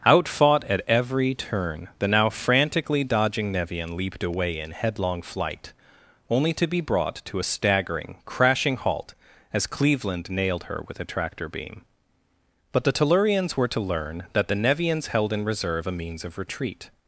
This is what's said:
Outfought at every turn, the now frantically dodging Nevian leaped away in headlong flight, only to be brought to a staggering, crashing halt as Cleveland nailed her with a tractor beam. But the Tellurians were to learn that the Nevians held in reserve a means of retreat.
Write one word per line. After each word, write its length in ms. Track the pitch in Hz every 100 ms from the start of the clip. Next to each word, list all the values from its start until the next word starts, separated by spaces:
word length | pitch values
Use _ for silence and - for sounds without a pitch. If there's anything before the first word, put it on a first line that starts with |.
Outfought 600 | - 175 160 - 147 147
at 180 | - 95 -
every 480 | 117 123 131 131
turn, 520 | 131 - 104 87 78 85 _
the 80 | 101
now 240 | 107 110
frantically 720 | - - 127 147 165 - 147
dodging 480 | 135 110 107 107 104
Nevian 440 | 95 85 85 82
leaped 280 | 85 95 -
away 340 | 90 87 87 80
in 140 | 78
headlong 500 | - 113 104 92 87
flight, 520 | - 95 80 - - _ _ _ _ _ _
only 260 | 117 160
to 120 | 160
be 160 | 165 175
brought 420 | 156 98 78 -
to 120 | - 95
a 60 |
staggering, 800 | - - 104 98 90 82 - -
crashing 520 | - - 127 131 143 127
halt 360 | 101 76 - - - - _
as 140 | 107 -
Cleveland 600 | - 143 139 104 90 85
nailed 360 | 92 95 87
her 200 | - 78 -
with 140 | -
a 40 |
tractor 440 | - - 82 - 78
beam. 340 | 73 - - _ _ _ _ _ _ _ _ _
But 140 | 135
the 80 | 139
Tellurians 640 | - 147 180 214 202 180 -
were 100 | 123
to 140 | 117
learn 420 | 95 82 78 82 90
that 160 | 107 -
the 80 |
Nevians 520 | 101 117 147 170 160 -
held 260 | 117 107
in 100 | 107
reserve 420 | 104 107 90 82
a 60 | 85
means 320 | 90 82 82
of 140 | 90 90
retreat. 540 | 95 - 127 - - _